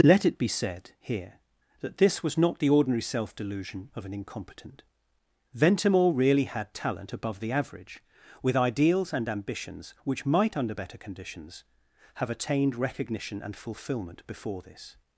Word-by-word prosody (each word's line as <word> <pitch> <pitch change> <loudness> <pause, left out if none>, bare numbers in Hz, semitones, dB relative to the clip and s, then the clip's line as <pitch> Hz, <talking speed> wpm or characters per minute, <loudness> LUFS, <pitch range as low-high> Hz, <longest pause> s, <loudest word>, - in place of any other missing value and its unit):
Let 175 +7 +9
it - - +3
be - - +1
said - - -2
here - - -7 0.4
that - - -8
this 195 -2 +5
was 160 - -1
not 170 +1 +3
the 145 -4 +3
ordinary 130 -6 +5
self 110 -3 -3
delusion 100 -1 -8
of 115 - -9
an 100 0 -9
incompetent. 100 -1 -12 0.7
Ventimore 180 - +5
really 140 +1 +5
had 110 -5 -7
talent - - -5
above 110 -4 -6
the 110 +2 -5
average, 140 0 -4 0.4
with 130 0 +1
ideals 155 - +3
and 120 -2 -1
ambitions 100 -2 -7
which 135 +1 -3
might 175 +7 +3
under 120 -6 -1
better 100 -4 -9
conditions - - -12 0.5
have 125 - -3
attained 140 +2 0
recognition 115 -5 -4
and 105 -2 -9
fulfilment 110 -5 -8
before 95 -3 -8
this. - - -17
125 Hz, 155 wpm, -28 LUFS, 110-150 Hz, 0.7 s, Let